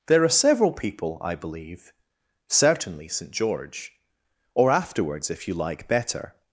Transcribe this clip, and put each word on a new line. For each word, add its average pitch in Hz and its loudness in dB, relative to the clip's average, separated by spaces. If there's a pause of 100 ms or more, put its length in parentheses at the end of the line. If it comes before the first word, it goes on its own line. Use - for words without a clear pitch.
"There 165 6
are - 4
several 240 4
people, 82 -6
I 87 -2
believe. 82 -12 (540)
Certainly 95 0
Saint - -8
George. - -6 (560)
Or 127 4
afterwards 87 -2
if - -8
you 90 -4
like 80 -6
better. - -2 (180)